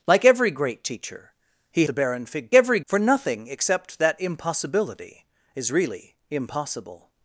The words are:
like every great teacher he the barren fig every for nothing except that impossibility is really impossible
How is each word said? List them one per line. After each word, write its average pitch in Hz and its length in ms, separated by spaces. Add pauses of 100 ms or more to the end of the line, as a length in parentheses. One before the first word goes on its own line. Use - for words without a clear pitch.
like 196 180
every 247 260
great 131 320
teacher - 500 (380)
he 165 140
the 147 80
barren 123 320
fig 120 300
every 247 320
for 196 140
nothing 165 480
except 180 520
that 156 200
impossibility 160 1080 (280)
is 127 160
really 127 440 (140)
impossible 123 840 (140)